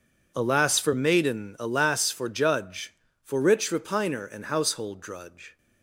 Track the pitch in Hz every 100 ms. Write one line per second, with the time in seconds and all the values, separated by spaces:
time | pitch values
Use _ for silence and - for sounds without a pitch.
0 | _ _ _ - 120 139 147 - 151 131
1 | 143 175 147 113 101 101 117 131 151 143
2 | - - 120 104 151 135 95 92 - _
3 | _ _ - 135 151 214 - 165 - 202
4 | 202 123 101 107 120 156 147 - 107 95
5 | 98 90 87 85 - _ _ _